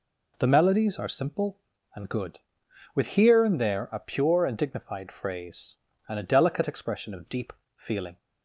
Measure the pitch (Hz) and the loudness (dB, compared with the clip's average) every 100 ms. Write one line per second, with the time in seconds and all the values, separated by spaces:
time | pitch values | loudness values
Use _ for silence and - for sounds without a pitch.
0 | _ _ _ _ 127 143 180 196 220 - | _ _ _ _ 4 4 4 2 0 -2
1 | 107 - 139 - 202 - _ _ _ - | -6 -4 -6 -4 -4 -6 _ _ _ -14
2 | 101 110 90 - _ _ _ - - - | -6 -4 -6 -10 _ _ _ -20 -6 -4
3 | 131 - 226 226 226 160 110 98 117 107 | 0 4 6 6 4 2 0 0 -4 -10
4 | - - 143 175 160 113 143 117 - 98 | -6 -2 2 2 0 -2 -4 -4 -8 -10
5 | 95 - 98 92 87 - - _ _ _ | -10 -8 -6 -6 -10 -12 -12 _ _ _
6 | - 107 95 131 165 - 151 - - 104 | -8 -8 2 4 4 0 -4 -4 -8 -8
7 | - 92 - 127 123 - _ _ - 104 | -8 -12 -8 -8 -8 -16 _ _ -6 -6
8 | 90 90 _ _ | -6 -14 _ _